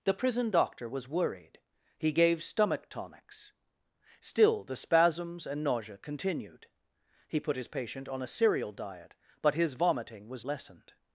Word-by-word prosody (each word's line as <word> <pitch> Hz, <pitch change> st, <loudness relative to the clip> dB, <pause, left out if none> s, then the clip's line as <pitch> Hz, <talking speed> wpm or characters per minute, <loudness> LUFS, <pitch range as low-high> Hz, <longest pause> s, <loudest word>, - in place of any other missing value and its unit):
The 195 Hz, -, +2 dB
prison 245 Hz, +1 st, +1 dB
doctor 170 Hz, -, 0 dB
was 130 Hz, 0 st, -4 dB
worried. 130 Hz, -, -4 dB, 0.4 s
He 155 Hz, -, +1 dB
gave 170 Hz, +1 st, +4 dB
stomach 210 Hz, +4 st, +1 dB
tonics. -, -, -8 dB, 0.7 s
Still 435 Hz, 0 st, +4 dB
the -, -, -7 dB
spasms 170 Hz, +1 st, +4 dB
and 145 Hz, +2 st, -5 dB
nausea 110 Hz, -8 st, -2 dB
continued. 145 Hz, -, -5 dB, 0.6 s
He 155 Hz, -, -1 dB
put 145 Hz, -1 st, -3 dB
his 125 Hz, -2 st, -5 dB
patient 135 Hz, -1 st, -7 dB
on 130 Hz, -1 st, -5 dB
a 130 Hz, -, -5 dB
cereal 220 Hz, -, +3 dB
diet, 95 Hz, -4 st, -12 dB, 0.3 s
but 150 Hz, -2 st, +4 dB
his 165 Hz, -3 st, +2 dB
vomiting 120 Hz, -, -1 dB
was 125 Hz, -2 st, -5 dB
lessened. 130 Hz, -, -2 dB
150 Hz, 150 wpm, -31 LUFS, 125-170 Hz, 0.7 s, gave